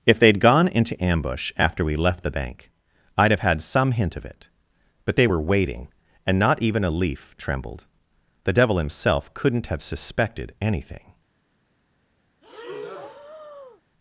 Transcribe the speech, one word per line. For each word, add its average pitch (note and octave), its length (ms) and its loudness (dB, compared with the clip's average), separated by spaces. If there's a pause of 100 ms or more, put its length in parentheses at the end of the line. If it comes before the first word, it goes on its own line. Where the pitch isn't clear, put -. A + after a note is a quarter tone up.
If A2 140 4
they'd G#2+ 200 6
gone C3 280 6
into - 360 0
ambush D#2+ 540 -2
after E2 280 0
we D2+ 100 0
left F2 280 0
the D2+ 80 -2
bank, C2+ 400 -8 (460)
I'd G#2 120 4
have G#2 120 2
had D#2+ 220 0
some C3 300 0
hint G#2+ 240 -2
of - 80 -10
it. - 240 -18 (560)
But - 140 0
they B2 100 6
were F2+ 160 2
waiting, D2+ 480 -2 (380)
and F#2+ 120 2
not A#2 220 2
even G#2+ 240 0
a E2+ 60 0
leaf E2 480 -4
trembled. B1 480 -8 (580)
The G2 80 0
devil A2 280 2
himself D2+ 560 -2
couldn't A#2+ 320 -2
have D2+ 160 -6
suspected - 760 -6
anything. - 540 -6 (2750)